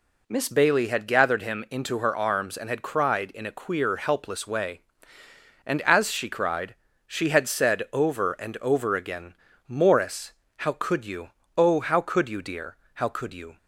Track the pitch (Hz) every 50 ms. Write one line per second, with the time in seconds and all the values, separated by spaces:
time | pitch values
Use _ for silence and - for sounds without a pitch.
0 | _ _ _ _ _ _ 208 269 247 - 120 143 143 151 147 135 120 107 120 113
1 | 107 107 120 127 135 127 123 107 113 113 110 107 107 _ 131 127 135 - 127 110
2 | 117 113 - - 107 107 101 98 98 95 - - 113 110 120 110 - - - 156
3 | 147 139 113 101 101 95 - - 110 107 - - - - 180 156 135 110 98 -
4 | - 147 147 139 - - 98 - - 104 110 110 101 90 87 - _ _ _ _
5 | - - - - - - - - - - _ _ _ - 139 151 - - 165 196
6 | 220 - - - - 113 - - 101 87 82 82 92 104 - _ _ _ _ _
7 | _ _ - - 170 151 143 151 131 - - - 139 120 107 98 110 - - 135
8 | 151 160 139 117 101 90 87 - 104 110 110 - - 127 143 135 120 110 98 92
9 | 90 - 90 87 87 87 - _ _ _ _ _ _ - 123 139 165 190 165 117
10 | 92 - - - - - _ _ _ _ _ - - 156 139 _ - - 180 143
11 | 113 104 92 87 85 - _ _ _ _ _ - 170 175 170 151 - - 156 175
12 | 170 - - 185 156 120 107 101 85 - 90 85 80 80 - _ _ _ _ -
13 | 127 110 - - 123 104 95 87 85 82 82 _ _